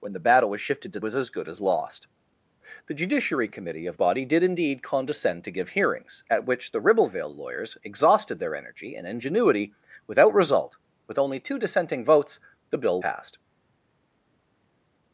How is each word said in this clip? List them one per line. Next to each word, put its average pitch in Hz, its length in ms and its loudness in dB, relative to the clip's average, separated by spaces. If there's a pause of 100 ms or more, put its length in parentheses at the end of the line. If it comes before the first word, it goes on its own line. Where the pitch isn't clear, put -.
When 104 120 -8
the 92 60 -8
battle 117 300 6
was 104 100 -4
shifted 120 340 -6
to 104 80 -8
was 107 120 -4
as 131 160 -2
good 87 160 -6
as 92 140 -12
lost. 85 480 -2 (800)
The 160 80 -10
Judiciary 160 560 -2
Committee 82 360 -10
of 87 120 -8
body 101 300 2
did 156 160 2
indeed 170 400 0
condescend 123 640 -2
to 101 80 -10
give 90 180 -6
hearings, 131 580 -2
at 113 180 0
which 127 260 -4
the 107 100 -4
Ribblevale 101 540 2
lawyers 71 480 -8
exhausted 127 560 2
their 80 160 -4
energy 71 400 -14
and 85 100 -14
ingenuity 120 680 0 (360)
without 143 260 6
result 139 440 2 (300)
with 135 120 -2
only 139 180 -2
two 277 220 -6
dissenting 160 440 -2
votes 147 360 4 (320)
the - 60 -2
bill 92 220 0
passed. - 420 -6 (1800)